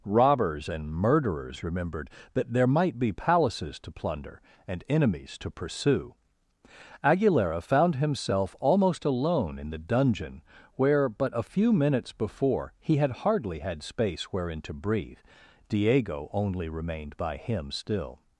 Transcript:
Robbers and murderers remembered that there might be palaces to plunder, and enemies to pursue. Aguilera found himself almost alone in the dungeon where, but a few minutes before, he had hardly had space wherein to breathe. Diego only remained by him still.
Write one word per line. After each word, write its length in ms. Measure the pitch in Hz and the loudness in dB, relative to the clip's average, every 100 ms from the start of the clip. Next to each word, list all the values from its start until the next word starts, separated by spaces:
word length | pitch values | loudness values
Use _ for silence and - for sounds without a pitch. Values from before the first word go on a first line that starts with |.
Robbers 600 | 98 107 131 139 95 73 82 | 4 6 6 4 2 -2 -6
and 240 | 80 76 | -6 -4
murderers 720 | 80 104 156 123 76 65 65 | 0 4 4 2 -4 -6 -8
remembered 460 | 87 90 85 78 69 - - | -4 -2 -4 -6 -10 -16 -6
that 200 | 131 120 | -4 0
there 140 | 120 127 | 2 4
might 300 | 147 180 117 | 4 2 0
be 140 | 120 | -2
palaces 680 | - - 175 135 - 98 - | 0 2 4 2 -2 -10 -10
to 120 | - | -14
plunder, 480 | - 92 78 71 - _ _ - | -8 -6 -6 -10 -16 _ _ -10
and 160 | 90 - | -10 -2
enemies 500 | 156 139 82 69 - | 2 2 0 -8 -12
to 100 | - | -12
pursue. 640 | - 82 - 143 113 - _ _ _ _ _ _ - - - | -8 -10 -2 0 0 -2 _ _ _ _ _ _ -20 -20 -2
Aguilera 580 | 139 185 214 147 90 85 | 2 4 4 4 2 -2
found 340 | - 135 175 131 | 0 2 4 2
himself 580 | 151 139 - 98 95 - | -2 -2 -2 0 -2 -2
almost 440 | 131 190 190 160 | 2 4 2 0
alone 540 | 151 123 151 170 87 69 | -2 0 0 0 -2 -6
in 120 | 73 | -8
the 80 | 80 | -8
dungeon 640 | 80 117 139 107 71 67 _ - - | 0 2 4 2 -4 -12 _ -20 -18
where, 340 | - 135 147 135 | 0 2 4 0
but 240 | 104 131 | 0 -2
a 100 | 117 | -2
few 280 | - 185 226 | -4 0 4
minutes 400 | 202 143 131 - | 4 4 2 -2
before, 600 | - 104 - 139 98 69 _ | -6 -6 0 0 0 -4 _
he 180 | - 147 | 0 2
had 260 | 143 117 | 2 0
hardly 360 | 202 220 107 80 | 0 0 -2 -6
had 240 | 95 80 | -6 -8
space 400 | - - 107 80 | -8 -2 -2 -2
wherein 380 | - 95 87 80 | -6 -4 -4 -6
to 120 | - | -8
breathe. 460 | 76 101 110 67 60 _ - - _ _ | -8 -2 -2 -4 -14 _ -20 -20 _ _
Diego 600 | 104 104 135 104 73 73 | 2 4 4 2 -8 -4
only 340 | 101 101 90 82 | -2 0 -2 -4
remained 480 | 80 82 80 73 - | -4 -6 -6 -10 -6
by 220 | 85 71 | -6 -4
him 340 | - 98 71 | -4 -4 -4
still. 480 | - - 104 67 64 _ | -10 -4 -4 -4 -12 _